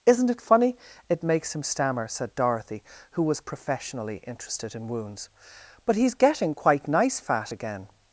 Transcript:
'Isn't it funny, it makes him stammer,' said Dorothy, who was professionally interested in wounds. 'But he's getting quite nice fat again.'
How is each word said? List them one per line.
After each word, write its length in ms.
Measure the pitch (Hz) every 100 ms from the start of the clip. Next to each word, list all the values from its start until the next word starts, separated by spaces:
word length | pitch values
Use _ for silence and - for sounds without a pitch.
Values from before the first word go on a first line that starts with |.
'Isn't 240 | - 240 247
it 120 | 240
funny, 360 | - 226 247 247 - - _
it 140 | 170
makes 300 | 165 160 -
him 100 | 156
stammer,' 440 | - - 135 123 110
said 260 | - 120
Dorothy, 480 | - 123 113 - 107 - - -
who 100 | -
was 180 | 156 147
professionally 760 | - 143 - 131 - 131 107 104
interested 480 | - 120 - - 110
in 120 | 117 110
wounds. 420 | 117 107 104 - _ - - - -
'But 100 | -
he's 200 | 214 254
getting 380 | - 269 311 170
quite 340 | 147 165 143 -
nice 320 | 156 254 -
fat 340 | - 117 110
again.' 360 | 113 113 101 95 _ _